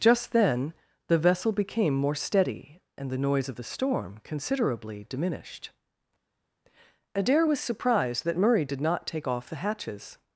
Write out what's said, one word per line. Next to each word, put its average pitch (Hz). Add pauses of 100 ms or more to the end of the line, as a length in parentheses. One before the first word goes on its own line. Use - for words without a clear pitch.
Just 233
then 156 (360)
the 165
vessel 175
became 196
more 139
steady, 151 (180)
and 135
the 131
noise 139
of 123
the 117
storm 113
considerably 123
diminished. 139 (1400)
Adair 262
was 302
surprised 190
that 165
Murray 202
did 135
not 160
take 156
off 123
the 156
hatches. 135 (160)